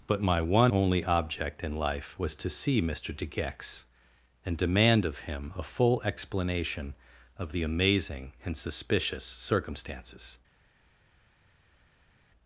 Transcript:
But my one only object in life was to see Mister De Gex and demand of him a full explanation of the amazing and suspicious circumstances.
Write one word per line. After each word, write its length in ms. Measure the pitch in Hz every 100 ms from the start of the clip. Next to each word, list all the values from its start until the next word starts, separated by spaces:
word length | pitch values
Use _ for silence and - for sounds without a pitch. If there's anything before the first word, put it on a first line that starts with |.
| -
But 140 | 101
my 200 | 98 87
one 320 | 82 101 123
only 340 | 98 95 90
object 600 | 87 85 76 - 76 -
in 120 | 78 78
life 420 | 73 71 - -
was 180 | 87 -
to 120 | 92
see 300 | - - 127
Mister 320 | 82 76 -
De 140 | 78 80
Gex 600 | - 73 - - - - _ _ _ _ _ -
and 120 | 82
demand 460 | 87 95 113 113
of 160 | 87 69
him 320 | - 73 71 90
a 60 |
full 380 | 82 - 120 120
explanation 920 | 107 - - 98 90 90 82 - 69 - - - - -
of 140 | 85
the 120 | 90
amazing 680 | 80 82 95 101 - 69 67 - 90
and 100 | 82
suspicious 720 | - - - 101 - - -
circumstances. 1120 | - - 104 - 73 - 67 - - - - _ _ _ _ _ _ _ _ _ _ _ _ _ _ _ _ _ _ _ _